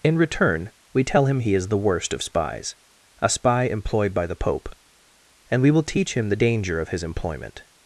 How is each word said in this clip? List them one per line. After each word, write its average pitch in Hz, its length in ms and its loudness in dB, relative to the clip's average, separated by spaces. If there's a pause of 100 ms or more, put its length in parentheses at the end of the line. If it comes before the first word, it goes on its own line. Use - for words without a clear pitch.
In 156 140 4
return 113 540 0 (220)
we 131 100 4
tell 139 240 4
him 135 140 0
he 110 120 2
is 95 140 2
the 107 100 0
worst 98 340 0
of - 120 -6
spies 69 520 -4 (440)
a 107 100 0
spy 123 360 0
employed 104 520 -2
by 87 120 0
the 87 100 -8
Pope; - 360 -4 (800)
and 127 100 2
we 143 100 6
will 156 120 4
teach 190 300 -4
him 110 160 -2
the 101 80 2
danger 104 440 0
of 80 100 -4
his 85 140 -6
employment." 80 600 -8 (240)